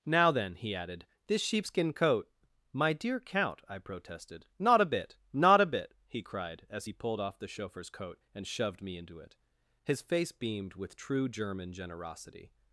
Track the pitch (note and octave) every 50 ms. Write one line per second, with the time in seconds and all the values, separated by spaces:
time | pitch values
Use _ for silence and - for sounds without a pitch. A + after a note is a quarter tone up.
0 | _ D#3 D#3 E3+ E3+ E3+ D3 B2 G2+ F#2+ F2 - A2+ A2 G2 F2+ F2 F2 F2 E2+
1 | - _ _ _ _ - G#3 G#3+ - - - G#3+ G3+ - - F#3 E3 E3 D3 -
2 | E3+ D#3 B2+ G#2 - _ _ _ _ _ _ _ _ _ - C3+ D3+ D#3 D#3 D3+
3 | - A#3+ C4 A#3+ - - - G3 F#3+ A2+ D2+ - - - G2+ F#2+ - - F#2+ F2
4 | - - E2+ E2 - - F2 D#2+ - _ _ _ F#3 A#3 B3 A3 G#3 D#3 B2 G2
5 | E2 _ - _ _ _ - C3+ D#3+ F#3 G3 G3+ G3+ E3+ B2+ G2 E2+ - _ _
6 | _ _ - A#2 F#2+ - - G2 F2+ E2+ E2 D#2 - _ G#2 G#2 - A2 G2 _
7 | - A#2 A2+ G#2 G2+ G2 - _ G#2 F#2+ - - G#2 F2+ _ F2+ F2 - - -
8 | G2 F2 E2+ _ _ _ _ G2+ G2 - - - A#2 G#2 F2+ - G2 F#2+ F2+ F2
9 | E2+ E2+ E2+ D#2+ D2 - _ _ _ _ _ _ _ _ _ _ _ - C#3+ -
10 | - - E3+ E3+ E3+ - - _ A#2+ A2+ G#2+ G2+ G2 F#2 - F#2 F#2+ F2 - -
11 | - - C#3 C3+ C3+ C3 A2 G#2 G#2+ G2+ G2 F#2+ F2+ F2+ F2 F#2+ F2+ F2 E2+ E2+
12 | F2 E2 E2 - - - - F2 F2 F2 _ _ _ _